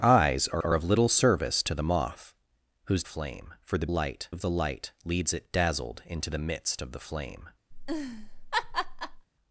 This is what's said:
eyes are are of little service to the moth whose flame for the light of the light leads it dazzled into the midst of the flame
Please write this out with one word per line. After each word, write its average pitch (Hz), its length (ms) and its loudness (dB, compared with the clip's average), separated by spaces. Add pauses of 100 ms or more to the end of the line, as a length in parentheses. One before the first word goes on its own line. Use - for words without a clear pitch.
eyes 85 440 6
are - 160 -2
are 82 160 2
of 80 100 2
little 104 240 6
service 95 540 4
to - 120 -2
the 71 80 -2
moth 78 520 0 (500)
whose 95 200 2
flame - 600 -8
for - 140 -2
the 80 100 0
light 80 420 -2
of 87 120 -10
the 95 100 0
light 78 400 -2 (140)
leads 85 280 0
it - 200 -6
dazzled 76 560 0
into 80 200 -4
the 78 120 -4
midst - 420 -4
of 64 80 -8
the 62 100 -10
flame 69 500 -8 (2000)